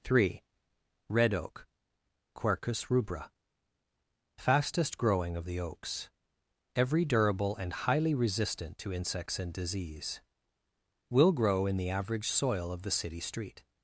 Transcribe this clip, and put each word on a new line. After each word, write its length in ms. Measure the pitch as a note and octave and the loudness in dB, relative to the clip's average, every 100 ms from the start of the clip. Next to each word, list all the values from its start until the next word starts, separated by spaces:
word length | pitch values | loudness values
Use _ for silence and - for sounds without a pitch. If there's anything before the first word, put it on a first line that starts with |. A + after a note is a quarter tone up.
Three, 380 | - B2+ F#2 - _ _ _ _ _ _ _ | 2 4 4 0 _ _ _ _ _ _ _
Red 240 | A2 A#2 | 4 4
oak 340 | F#2+ - - - _ _ _ _ _ _ | 2 -4 -12 -20 _ _ _ _ _ _
(Quercus 540 | - A2 G2 - A2+ - | -4 -2 0 -2 -6 0
rubra) 420 | B2+ A2 D#2+ - _ _ _ _ _ _ _ _ _ _ | 0 0 -8 -8 _ _ _ _ _ _ _ _ _ _
Fastest 640 | - - C#3 - - D#3 - | -6 2 2 2 -2 -2 0
growing 400 | A#2 F#2+ F2 E2+ | 2 2 0 -4
of 80 | |
the 160 | E2 F2 | -4 -4
oaks; 500 | E2+ - - - - _ _ _ _ _ _ | -6 -8 -10 -10 -12 _ _ _ _ _ _
every 300 | - B2+ D#3+ | -2 2 2
durable 500 | D#3+ A#2 G#2+ F#2+ G2+ G#2 | 4 4 4 4 0 0
and 160 | F2+ | -6
highly 420 | - - C#3+ D#3+ | -2 0 2 2
resistant 640 | C#3 A#2 G2 G#2+ - E2 - | 2 2 2 -2 -2 -10 -8
to 160 | G2+ | -6
insects 440 | F2+ F2+ F2+ - - | -4 -4 -6 -6 -6
and 140 | F2+ | -6
disease; 680 | E2+ F2+ G2 E2+ D#2 - - _ _ _ _ _ _ _ _ _ | -4 -4 -4 -6 -8 -10 -12 _ _ _ _ _ _ _ _ _
will 220 | B2 F3 | 4 6
grow 340 | D3 G#2+ F#2+ G2 | 6 2 4 2
in 100 | F#2+ | 0
the 140 | F2+ | 0
average 380 | F#2+ G2 A2 - | -2 -2 -4 -2
soil 440 | - C3+ G2 F2 | 0 0 -2 -4
of 100 | F2+ | -6
the 80 | F#2+ | -4
city 300 | - E2+ E2 | -4 -4 -8
street. 420 | - - G#2+ - _ _ | -8 -8 -8 -12 _ _